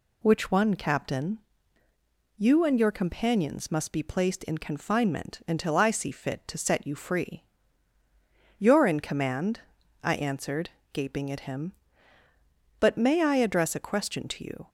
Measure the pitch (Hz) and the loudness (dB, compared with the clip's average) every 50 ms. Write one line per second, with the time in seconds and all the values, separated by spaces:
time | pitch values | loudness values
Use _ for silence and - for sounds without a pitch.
0 | _ _ _ _ - 214 220 - - - 190 190 214 220 190 - - 160 147 135 | _ _ _ _ 4 4 4 4 2 0 2 2 2 2 0 -2 0 -2 -2 -2
1 | - - 147 131 143 180 220 220 _ _ _ _ _ _ _ _ _ _ _ _ | -2 -4 -4 -4 -2 -4 -6 -8 _ _ _ _ _ _ _ _ _ _ _ _
2 | _ _ _ _ _ _ _ - 202 233 285 320 349 302 269 226 226 214 - - | _ _ _ _ _ _ _ 0 4 4 6 6 6 4 4 4 2 2 2 0
3 | 196 165 - - - 233 240 208 156 - - - - - 165 156 - - - 160 | -2 -2 -2 -2 0 2 2 2 0 0 -4 -8 -6 -2 -2 -2 -2 -2 -6 -6
4 | - - - 190 185 185 185 - - - 160 156 - - 151 143 - - 202 233 | -6 -4 -2 0 0 0 -2 -4 -8 -8 -8 -8 -6 -8 -8 -8 -4 -2 0 2
5 | 247 196 139 - - - - - - - 165 156 - 175 151 170 208 226 214 - | 2 0 0 -2 -6 -12 -16 -14 -6 -4 -4 -2 -2 0 2 2 2 2 0 -2
6 | - 180 160 - - 165 - - _ - - 160 - - 175 - - - 147 - | -6 -8 -10 -6 -6 -8 -8 -8 _ -14 -12 -6 -2 0 -2 -2 -2 -8 -10 -10
7 | - - 180 175 - - 170 - _ _ _ _ _ _ _ _ _ _ _ _ | -6 -4 -2 -2 -2 -6 -10 -18 _ _ _ _ _ _ _ _ _ _ _ _
8 | _ _ _ _ _ _ _ _ _ _ _ _ 196 226 277 320 285 202 156 151 | _ _ _ _ _ _ _ _ _ _ _ _ 6 6 8 8 6 4 2 0
9 | - - 170 143 139 131 127 131 165 208 233 - - _ _ _ _ _ _ _ | -2 -2 -2 0 0 0 0 -2 -2 -4 -4 -6 -12 _ _ _ _ _ _ _
10 | - - 160 - 147 143 139 135 - - 139 156 175 - _ _ _ _ - 156 | -4 -4 -2 -2 -2 -4 -4 -4 -6 -6 -6 -6 -6 -8 _ _ _ _ -6 -6
11 | 139 139 - 143 139 139 139 139 - - 131 135 151 185 - _ _ _ _ _ | -6 -4 -6 -6 -6 -6 -8 -8 -8 -8 -8 -8 -8 -10 -12 _ _ _ _ _
12 | _ _ _ _ _ _ _ _ _ _ _ _ _ _ _ _ 226 220 - - | _ _ _ _ _ _ _ _ _ _ _ _ _ _ _ _ 2 2 4 4
13 | 226 254 302 349 320 294 285 262 240 208 - 175 165 - - 151 - - - 208 | 2 2 4 4 4 4 4 2 2 2 2 0 0 0 -2 -8 -8 -4 -4 -4
14 | - - - - - - - - - - - - - _ | -4 -4 -8 -8 -8 -8 -10 -12 -10 -14 -12 -14 -14 _